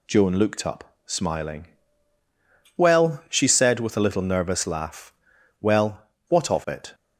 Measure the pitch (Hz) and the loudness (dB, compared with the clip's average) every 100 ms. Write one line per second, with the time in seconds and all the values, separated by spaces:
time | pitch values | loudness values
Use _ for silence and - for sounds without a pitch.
0 | _ 107 95 92 104 - - - - _ | _ 2 2 2 -2 -2 -8 -10 -20 _
1 | - - 87 80 78 76 82 _ _ _ | -12 -6 -4 -6 -8 -10 -18 _ _ _
2 | _ _ _ _ _ _ _ - 175 165 | _ _ _ _ _ _ _ 2 4 6
3 | 165 147 _ - 135 - 123 117 113 - | 2 -2 _ 0 2 4 2 2 -2 0
4 | 104 98 92 92 90 90 - 80 78 - | 0 0 -2 -2 -2 -4 -4 -6 -8 -12
5 | - _ _ _ _ _ 104 107 107 104 | -20 _ _ _ _ _ 0 2 0 -6
6 | _ _ _ 170 - 87 - 69 - _ | _ _ _ 0 2 -4 -4 -12 -14 _
7 | _ | _